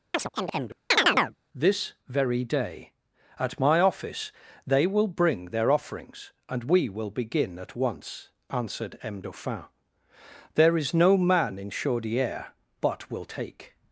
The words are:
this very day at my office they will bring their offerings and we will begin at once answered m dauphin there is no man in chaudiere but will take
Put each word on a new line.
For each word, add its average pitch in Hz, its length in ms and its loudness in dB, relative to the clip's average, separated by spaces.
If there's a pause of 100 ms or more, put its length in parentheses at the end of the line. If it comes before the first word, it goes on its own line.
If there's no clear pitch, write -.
(1500)
this 160 380 2 (160)
very 123 380 0
day 95 480 -4 (440)
at 131 220 -4
my 151 220 4
office - 500 0 (340)
they 139 220 4
will 208 200 2
bring 143 400 0
their 113 220 0
offerings - 640 -4 (160)
and 123 160 -4
we 151 240 0
will 101 220 -6
begin 110 500 -2
at - 180 -12
once - 540 -4 (220)
answered 117 500 -6
m 101 200 -8
dauphin 95 440 -8 (920)
there 165 200 6
is 151 160 -2
no 175 240 6
man 175 420 2
in 98 120 -8
chaudiere 113 760 -2 (340)
but - 280 -2
will 95 140 -6
take - 520 -12 (160)